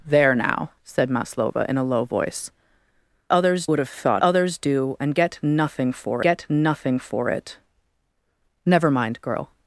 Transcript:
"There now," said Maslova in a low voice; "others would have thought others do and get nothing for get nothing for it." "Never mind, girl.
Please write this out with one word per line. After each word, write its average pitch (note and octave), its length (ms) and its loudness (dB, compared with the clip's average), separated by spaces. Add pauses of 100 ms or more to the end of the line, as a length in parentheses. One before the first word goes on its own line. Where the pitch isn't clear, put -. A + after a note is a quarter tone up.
"There C#3+ 300 4
now," - 360 -2 (120)
said C3 260 -2
Maslova A#2 600 -4
in C3 80 0
a C3 60 -2
low B2 220 -2
voice; - 460 -6 (760)
"others F3+ 400 2
would D#3 100 2
have C3+ 100 -2
thought - 360 0
others F3+ 400 2
do C3+ 420 0
and C#3+ 140 -2
get E3+ 280 0
nothing D3 500 0
for A#2+ 300 -6
get E3+ 280 0
nothing D3+ 500 0
for A#2+ 300 -4
it." - 300 -6 (1040)
"Never E3+ 260 4
mind, B2 320 -2
girl. F#2 300 -6 (140)